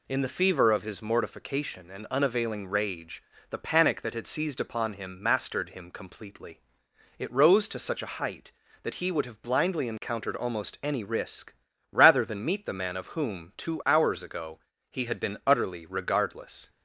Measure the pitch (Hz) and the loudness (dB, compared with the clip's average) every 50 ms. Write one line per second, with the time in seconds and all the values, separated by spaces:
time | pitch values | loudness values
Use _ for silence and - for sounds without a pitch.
0 | _ - 131 135 135 127 - - 185 190 175 139 120 113 107 101 95 107 101 - | _ -2 0 0 0 -2 0 2 2 2 6 6 6 6 6 4 0 -4 -6 -6
1 | 110 107 117 117 110 104 - 104 _ - 139 143 147 - - 92 87 85 95 101 | -2 2 2 2 2 0 -6 -12 _ -4 -4 -2 -4 -4 -10 -12 -14 -12 -12 -12
2 | 107 - 131 135 143 127 113 120 117 113 110 104 98 92 95 104 107 104 92 82 | -8 -4 0 0 0 2 2 0 0 0 -2 -4 -4 0 0 0 0 0 -4 -8
3 | 82 82 - - _ _ _ - - _ - - - - - 160 165 139 110 - | -10 -14 -16 -16 _ _ _ -20 -10 _ -8 -8 -4 2 4 4 4 4 2 0
4 | - 113 107 117 98 - - 151 156 151 131 - 120 - - 117 113 110 101 95 | -6 -6 -6 -4 -4 -4 -4 -2 -2 -4 -2 -4 -6 -4 -2 -2 -2 -2 -2 -6
5 | 98 92 92 92 101 113 127 127 - - - 101 87 87 - 95 87 87 - - | -10 -10 -10 -4 0 0 0 0 0 -4 -4 -4 -4 -4 -8 -12 -12 -12 -12 -12
6 | 98 90 - - 110 101 - - 92 87 82 _ _ _ _ _ _ _ _ _ | -12 -12 -12 -12 -14 -14 -12 -14 -14 -14 -14 _ _ _ _ _ _ _ _ _
7 | - _ _ _ 131 - 120 131 143 165 185 214 208 - - - - - 120 - | -20 _ _ _ -8 -2 4 6 8 8 8 6 4 0 -6 -4 -2 -2 -2 -2
8 | 113 - - - 156 120 92 - _ - _ _ _ _ - _ _ 120 - - | -4 -8 -6 -6 -6 -6 -6 -8 _ -20 _ _ _ _ -20 _ _ -8 -4 -2
9 | 180 185 175 156 117 123 113 _ - 117 127 139 165 185 180 165 131 117 113 107 | -4 0 0 0 0 -2 -8 _ -2 0 2 2 2 2 0 -2 -2 -2 -4 -6
10 | - - 120 117 - 110 95 - 123 123 117 110 101 - - _ - 147 147 127 | -4 -4 -4 -2 -2 -4 -4 -2 -2 -2 -2 -2 -4 -6 -8 _ -4 -2 -2 -2
11 | 101 101 113 107 90 - - - - - _ _ _ _ _ _ _ _ - 110 | -2 -2 -2 -2 -2 -4 -8 -10 -12 -14 _ _ _ _ _ _ _ _ 6 8
12 | 135 160 151 135 113 110 107 98 107 147 196 202 _ - 98 95 95 90 90 92 | 10 10 10 8 0 0 -2 -2 -2 -2 -4 -4 _ -6 -4 -2 -4 -2 -4 -4
13 | 92 - - 165 151 117 98 87 82 - _ - - 165 165 151 - 131 147 160 | -8 -6 -4 -2 -2 -2 -4 -6 -10 -12 _ -8 -4 -4 -4 -2 2 4 4 6
14 | 160 117 95 87 90 82 - 87 82 80 80 _ _ _ _ _ _ _ - 131 | 4 4 2 -2 -6 -8 -8 -6 -6 -8 -10 _ _ _ _ _ _ _ -6 -6
15 | 123 113 120 95 110 101 101 - _ 135 139 123 110 95 90 85 82 85 92 95 | -4 -2 -2 -2 -2 -4 -4 -2 _ 4 4 4 2 -4 -4 -10 -10 -6 -6 -4
16 | 90 92 98 101 104 92 - 71 - - - - - - _ _ | -2 2 2 2 2 0 -4 -12 -14 -12 -12 -12 -12 -14 _ _